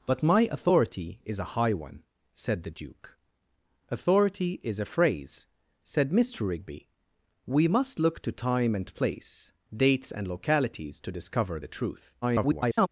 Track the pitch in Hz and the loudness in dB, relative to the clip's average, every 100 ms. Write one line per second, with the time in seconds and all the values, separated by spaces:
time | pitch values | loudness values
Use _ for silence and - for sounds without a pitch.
0 | - 131 156 202 233 143 - 180 117 - | -2 0 4 4 4 0 4 4 4 -2
1 | 85 - - 101 92 117 117 95 71 78 | -8 -10 -6 -4 -4 0 0 0 -6 -14
2 | _ _ _ - - 98 82 - 71 - | _ _ _ -6 -2 -2 -4 -10 -12 -14
3 | - _ _ _ _ _ _ _ _ 123 | -20 _ _ _ _ _ _ _ _ -2
4 | - 196 202 196 180 180 117 101 101 - | 2 4 4 0 -4 -2 -4 -4 -2 2
5 | 170 80 67 - - _ _ _ - - | 2 2 -6 -10 -12 _ _ _ -4 0
6 | 139 190 247 - 101 85 87 73 _ _ | 2 2 2 0 -2 -2 -6 -14 _ _
7 | _ _ _ _ - 139 165 220 262 - | _ _ _ _ 0 2 4 2 0 0
8 | 165 165 - - 127 123 120 104 92 - | 0 0 -6 -4 -2 2 2 0 -4 -2
9 | 117 82 - - - _ _ 110 135 131 | -2 -2 -8 -8 -10 _ _ 2 4 4
10 | - - 95 90 - 151 127 - 76 - | 0 -4 -4 -4 0 2 0 -4 -10 -8
11 | - 90 - 127 95 80 - - 110 - | -8 -4 -2 -2 -2 -4 -8 -6 -6 -6
12 | - _ 123 117 127 151 127 160 196 | -18 _ 0 2 2 2 0 2 2